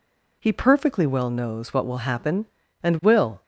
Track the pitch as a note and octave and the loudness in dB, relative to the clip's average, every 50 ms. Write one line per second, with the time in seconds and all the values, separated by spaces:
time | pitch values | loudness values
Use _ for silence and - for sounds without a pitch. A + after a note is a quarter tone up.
0 | _ _ _ _ _ _ _ _ _ A3 G#3+ - - B3 C#4 C#4+ - C#4+ - - | _ _ _ _ _ _ _ _ _ -2 -2 2 4 4 4 4 2 -2 0 2
1 | E3 C#3 C3 C3 B2+ A#2+ A#2+ A#2+ A#2+ A#2 A2+ A2+ A#2 - - C3+ F#2 A#2+ B2 B2 | 0 0 2 0 -2 -2 -2 -2 -4 -4 -6 -8 -8 -2 -2 -2 -2 -2 -6 -4
2 | A2+ B2+ B2 A#2 - D3+ E3+ G3+ A3 _ _ _ _ _ _ _ - E3+ E3+ D#3 | -4 -4 -4 -2 -2 -2 -2 -2 -4 _ _ _ _ _ _ _ -2 -2 -2 2
3 | - G#3 A#3 A3 C#3 A2+ G#2 - _ | 2 4 4 4 2 0 -4 -12 _